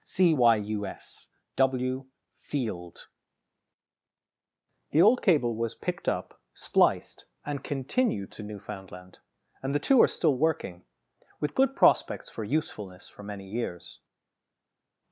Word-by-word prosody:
"C 180 -3 +3
y 120 -6 +5
u 105 -1 -3
s - - -6 0.3
W. 130 0 +1 0.3
FIELD." 100 - -5 1.8
The 155 - +5
old 230 +6 +6
cable 130 - +3
was 115 0 -2
picked - - -5
up, - - -2
spliced, - - +1 0.2
and 145 -1 -4
continued 135 - -1
to 105 - -8
Newfoundland, 95 -3 -9 0.4
and 135 +1 -2
the 145 - +2
two 265 - +6
are - - +6
still 155 -6 +3
working, 125 - -1 0.6
with 150 - -2
good 270 0 +2
prospects - - +3
for 110 - -5
usefulness 105 -8 -3
for 100 - -13
many 100 -1 -7
years. 105 -5 -5
120 Hz, 125 wpm, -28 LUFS, 100-145 Hz, 1.8 s, old